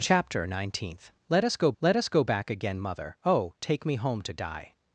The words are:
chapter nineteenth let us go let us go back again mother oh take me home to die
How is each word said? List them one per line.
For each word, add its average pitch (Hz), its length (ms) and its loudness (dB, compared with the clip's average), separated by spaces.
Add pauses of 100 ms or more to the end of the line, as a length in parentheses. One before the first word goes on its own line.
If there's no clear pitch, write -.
chapter 175 460 2
nineteenth 95 640 -8 (180)
let 180 140 4
us 233 120 0
go 156 260 4
let 180 140 4
us 233 120 -2
go 151 160 4
back 107 280 0
again 95 280 -2
mother 85 440 -6
oh 120 380 2
take - 240 -2
me 147 100 0
home 117 280 -2
to - 100 -8
die 78 400 -8 (220)